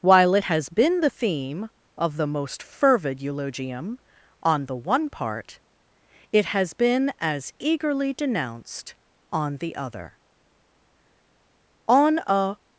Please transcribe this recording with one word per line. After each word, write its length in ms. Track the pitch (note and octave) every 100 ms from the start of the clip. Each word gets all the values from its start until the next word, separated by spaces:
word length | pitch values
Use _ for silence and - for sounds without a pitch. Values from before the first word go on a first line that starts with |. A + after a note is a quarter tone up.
While 320 | F3+ F#3 F3+
it 120 | G3+
has 260 | F#3 D#3+ D3
been 320 | - D4+ F4+
the 80 | D4+
theme 580 | - A3+ D3+ C3 D3+ A3 _ _ -
of 180 | E3 D3+
the 100 | D3
most 360 | D3 C#3 -
fervid 580 | - - C#4 A#3+ D3 C3+
eulogium 800 | C#3 C#3+ C#3 C3 C3 B2 F3 B3 _ _ _ _
on 220 | E3 D3+
the 120 | C3+ B2+
one 340 | C#3 C4 D#4
part, 500 | - B2 G#2+ - - _ _ _ _ _ - _
it 140 | G#3+ G3+
has 260 | G3+ F#3
been 400 | - A#3+ B3 C4+ -
as 320 | D#3+ C#3+ - _
eagerly 540 | D4 D#4+ D4+ C#4 C4+
denounced 800 | C4+ D4 G3+ B2 A#2 - - - - _ _ _
on 280 | D#3+ D3 C#3+
the 180 | E3 -
other. 420 | C3 G#2+ E2+ _ _ _ _ _ _ _ _ _ _ _ _ _ _ _ _ _ -
On 340 | C4 D4 D#4 -
a 340 | G3 G3 G#3 _